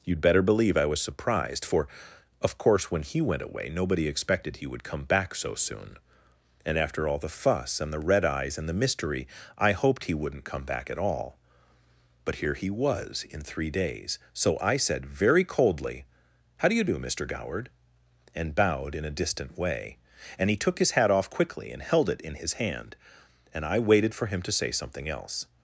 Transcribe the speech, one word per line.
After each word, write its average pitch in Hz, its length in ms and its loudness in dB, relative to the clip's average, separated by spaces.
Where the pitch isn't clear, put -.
You'd 85 180 -2
better 85 200 6
believe 107 360 4
I 76 80 4
was 76 160 -2
surprised, 69 640 -4
for, 78 220 2
of - 160 -2
course, 107 320 4
when 80 140 -2
he 156 180 -2
went 95 200 0
away - 300 -8
nobody 87 360 0
expected - 500 -2
he 71 100 -10
would 62 160 -10
come 73 200 -8
back 92 320 0
so 55 180 -6
soon; 50 440 -8
and 78 100 0
after 78 320 0
all 73 120 0
the 78 100 -6
fuss 76 500 0
and 76 140 -4
the 78 60 -4
red 90 260 4
eyes 69 320 -2
and 78 100 -6
the 85 60 -2
mystery 80 540 -2
I 104 140 4
hoped 131 320 2
he 87 100 0
wouldn't 71 280 -4
come 71 200 -6
back 65 260 -6
at 64 80 -4
all. 73 400 -2
But - 100 -2
here 73 200 0
he 95 160 -2
was 110 580 -2
in 78 120 -10
three 80 280 -4
days, 73 480 -4
so 82 260 2
I 113 180 2
said, 67 280 -2
very 101 380 4
coldly, 69 640 2
"How 160 100 2
do 196 60 6
you 233 100 4
do, 104 140 2
Mister 64 300 -4
Goward," 85 420 -6
and 82 220 -4
bowed 73 400 2
in 76 100 -4
a 76 60 -4
distant 76 440 -4
way; 64 420 -4
and 95 100 2
he 107 80 2
took - 220 0
his 180 180 4
hat 110 140 6
off 95 180 4
quickly - 440 -4
and 69 100 -12
held 156 260 4
it - 140 -4
in 78 140 -8
his - 180 -6
hand, 60 420 -6
and 78 120 -4
I 95 140 0
waited 110 340 6
for 113 140 -4
him 92 160 -4
to - 80 -4
say - 200 -2
something 71 380 -6
else. 57 360 -8